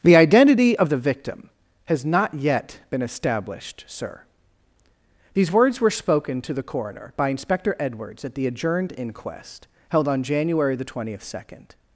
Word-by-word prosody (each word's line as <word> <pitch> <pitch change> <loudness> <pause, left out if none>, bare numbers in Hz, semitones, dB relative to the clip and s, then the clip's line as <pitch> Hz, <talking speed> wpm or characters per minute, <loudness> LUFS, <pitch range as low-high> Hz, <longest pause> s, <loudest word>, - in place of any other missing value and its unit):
"The 175 0 +10
identity 240 - +8
of 185 -5 +2
the 150 - +1
victim 140 - -5 0.4
has 155 -5 -2
not 180 +6 +1
yet 145 -1 -2
been 130 - -3
established, 120 -1 -6
sir." - - -11 1.1
These 190 -3 +1
words 245 +5 +4
were 220 -2 +3
spoken 145 -7 -1
to 150 - -7
the 135 -1 -5
coroner 105 -4 -9
by 140 -2 0
Inspector 185 +9 -2
Edwards 115 -3 -8
at 135 -2 -10
the 135 -2 -2
adjourned 165 +9 -3
inquest 120 -4 -12 0.2
held 155 -3 +1
on 135 -2 -1
January 150 0 0
the 130 +1 -8
twentieth 115 -6 -9
second. - - -14
150 Hz, 155 wpm, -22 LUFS, 130-185 Hz, 1.1 s, The